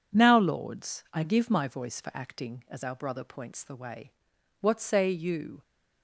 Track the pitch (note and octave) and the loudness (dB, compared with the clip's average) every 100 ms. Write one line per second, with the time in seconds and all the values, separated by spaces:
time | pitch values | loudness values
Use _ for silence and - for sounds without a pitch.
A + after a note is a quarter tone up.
0 | _ G#3 A#3+ A#3+ F3+ C#3+ A2 A2+ - - | _ 6 8 8 6 0 -6 -10 -12 -14
1 | _ E3 D#3+ A3+ A#3 F#3 C#3 C#3 B2 - | _ -6 0 0 2 0 0 -6 -8 -10
2 | - C#3 B2+ - A#2+ B2 _ C#3 C3 B2+ | -10 -10 -12 -10 -10 -12 _ -10 -10 -6
3 | C#3+ B2+ B2 - A#2+ - - B2+ B2 A#2 | -8 -8 -12 -14 -14 -14 -14 -14 -12 -12
4 | A2+ _ _ _ _ _ G3+ A3 - G#3 | -16 _ _ _ _ _ 0 0 0 2
5 | F#3+ F3+ E3+ E3 D3+ C#3+ _ _ _ _ | 2 0 -4 -4 -6 -14 _ _ _ _